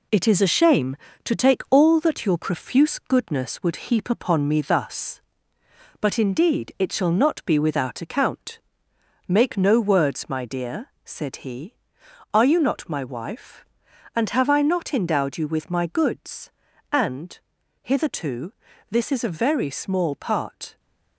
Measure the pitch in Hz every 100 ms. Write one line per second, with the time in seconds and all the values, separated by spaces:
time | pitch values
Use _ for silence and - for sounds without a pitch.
0 | _ 196 226 190 190 - 226 180 127 135
1 | - - - 180 262 262 - 277 311 320
2 | 330 - 214 175 - 175 - 254 302 -
3 | _ 254 - 143 127 - 175 - - 226
4 | - 214 - 160 143 151 147 156 - -
5 | - - _ _ _ _ _ _ - _
6 | 208 226 208 190 349 190 113 - 185 -
7 | 175 175 285 - - 151 156 147 131 -
8 | 170 - 220 - - - _ _ _ _
9 | _ _ - 185 254 208 190 233 208 190
10 | 147 135 - 131 123 131 123 151 277 _
11 | - - 143 - 135 123 180 _ _ _
12 | - - - 214 262 339 269 - - 147
13 | 127 123 120 220 - - _ _ _ _
14 | - - 220 247 254 294 294 349 - 247
15 | 170 151 139 - 151 156 - 175 175 -
16 | 294 - - - - _ _ _ _ 285
17 | 175 127 180 - _ _ _ _ - 269
18 | 311 - 156 120 165 _ _ _ _ -
19 | - 262 214 160 247 302 143 - - 190
20 | 170 143 - 196 110 _ - _ _ _
21 | _